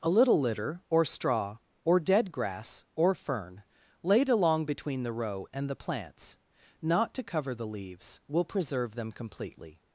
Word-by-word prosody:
A 165 - +2
little 230 - +7
litter, 125 - -2
or 165 0 +6
straw, 115 -7 -1 0.3
or 175 +2 +6
dead 190 +3 +3
grass, 110 -5 -5
or 175 +4 +5
fern, 100 - -6 0.4
laid 220 +10 +5
along 165 -9 +4
between 145 -3 -3
the 120 - -3
row 105 -4 -4
and 140 +1 -4
the 140 - -3
plants, - - -8 0.4
not 170 +8 +2
to 255 - -4
cover 150 -6 -2
the 115 -2 -6
leaves, 100 -4 -10
will 165 +4 +2
preserve 135 - -2
them 115 -2 -5
completely. 90 -7 -11
140 Hz, 165 wpm, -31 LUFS, 110-170 Hz, 0.4 s, little